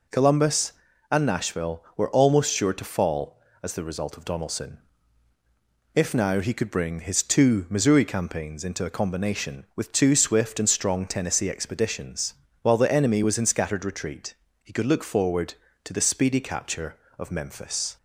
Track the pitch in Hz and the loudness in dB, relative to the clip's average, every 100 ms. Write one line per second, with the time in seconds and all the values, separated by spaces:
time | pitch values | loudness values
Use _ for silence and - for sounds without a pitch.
0 | _ - 139 147 147 - - _ _ _ | _ 4 4 6 2 2 -4 _ _ _
1 | _ 151 143 90 - 87 82 82 _ - | _ 0 2 0 -4 -4 -4 -6 _ -4
2 | 104 127 139 147 143 - 98 95 - - | 0 4 6 6 2 0 0 -2 -4 0
3 | 92 73 71 _ _ _ 92 - 80 78 | 0 0 -6 _ _ _ -8 -6 -8 -6
4 | 76 - 82 85 78 - 67 71 _ _ | -8 -8 -6 -6 -6 -8 -10 -14 _ _
5 | _ _ _ _ _ _ _ _ _ - | _ _ _ _ _ _ _ _ _ 0
6 | 156 131 101 98 95 117 107 95 82 82 | 2 0 2 0 -2 -2 -2 -2 -2 -4
7 | 90 95 - - 135 107 87 101 135 147 | -4 -4 0 4 6 4 0 0 4 4
8 | 117 98 87 82 78 78 92 87 87 - | 4 -2 -4 -6 -8 -8 -8 -6 -6 -2
9 | 101 90 104 98 - 69 - - 110 - | -2 0 -2 -4 -6 -10 -12 -8 -4 2
10 | 135 143 - 110 113 - 107 - 101 92 | 4 4 4 2 0 -2 0 0 0 -2
11 | 92 101 87 - 92 - - 90 - - | -4 -6 -2 -2 -2 -6 -10 -2 -2 -2
12 | 65 62 - - _ _ 113 117 127 147 | -10 -8 -8 -8 _ _ 2 4 4 4
13 | 135 107 107 110 113 - 107 98 98 - | 4 2 2 0 0 0 -2 -2 -6 -6
14 | 80 69 - - _ _ - - 113 156 | -10 -10 -16 -18 _ _ -8 -4 0 0
15 | - 110 92 87 85 - _ _ - 95 | 0 0 0 0 -4 -10 _ _ -8 -2
16 | - - 131 127 - 82 - - 78 - | -2 2 0 0 -4 -8 -6 -8 -8 -12
17 | _ - 82 85 73 - - - - - | _ -14 -8 -8 -8 -12 -8 -6 -6 -8